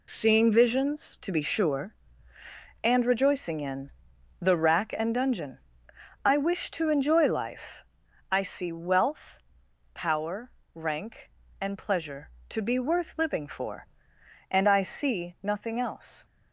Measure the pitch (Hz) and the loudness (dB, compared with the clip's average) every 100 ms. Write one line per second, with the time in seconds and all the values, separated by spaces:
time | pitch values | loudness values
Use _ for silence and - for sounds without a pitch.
0 | - - 220 220 226 214 240 247 277 294 | -4 0 4 6 6 6 4 4 0 -2
1 | - - - 165 147 - 175 135 196 _ | -4 -4 -2 -2 0 2 2 0 -6 _
2 | _ - - - - - - - 233 247 | _ -20 -20 -20 -20 -20 -20 -4 2 2
3 | 240 240 269 285 - 156 143 135 139 - | 2 4 4 2 -2 -4 -4 -6 -8 -14
4 | - _ - _ 175 170 160 165 220 - | -20 _ -20 _ 2 4 4 2 0 -2
5 | 226 240 269 208 143 - _ _ - - | -2 0 0 -2 -6 -12 _ _ -20 -20
6 | - - - 285 294 349 - - 320 294 | -20 -2 0 2 2 -2 -4 -2 0 2
7 | 277 320 285 143 117 - - - _ _ | 4 4 4 0 -4 -8 -16 -18 _ _
8 | _ _ _ 190 196 - 180 165 170 185 | _ _ _ -2 0 -2 -4 -6 2 2
9 | 233 311 - - _ _ _ _ _ - | 2 -2 -18 -20 _ _ _ _ _ -6
10 | 175 156 160 196 247 - _ 165 160 151 | -2 0 -2 -8 -10 -20 _ -6 -4 -4
11 | 214 - - _ - - 196 196 - 185 | -8 -16 -20 _ -20 -8 -6 -6 -2 -2
12 | 156 139 147 - - 220 208 254 247 349 | -2 -12 -16 -20 -8 -6 -2 -2 0 -2
13 | 330 - 320 170 143 - 117 101 - _ | -2 -4 -2 -2 -6 -8 -8 -8 -16 _
14 | _ _ - - _ 190 202 196 190 - | _ _ -20 -20 _ 2 4 4 2 0
15 | 285 196 175 - 202 208 233 226 247 143 | 0 -2 -6 -8 -6 -4 -4 -4 -4 -6
16 | - - - _ _ | -10 -10 -12 _ _